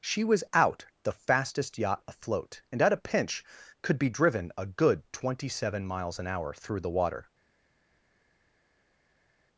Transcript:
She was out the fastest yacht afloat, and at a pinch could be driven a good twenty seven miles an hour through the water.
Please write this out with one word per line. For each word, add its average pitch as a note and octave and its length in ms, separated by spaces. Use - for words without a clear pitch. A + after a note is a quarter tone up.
She - 200
was A3 200
out D3 320
the G#2+ 80
fastest - 640
yacht G2+ 300
afloat, - 640
and B2 100
at F#3 120
a - 40
pinch - 460
could D3+ 180
be C#3 100
driven A2+ 480
a G2 80
good G2+ 380
twenty B2+ 340
seven G#2 400
miles F#2 320
an F2+ 80
hour F2 260
through G2+ 280
the F2 80
water. E2+ 400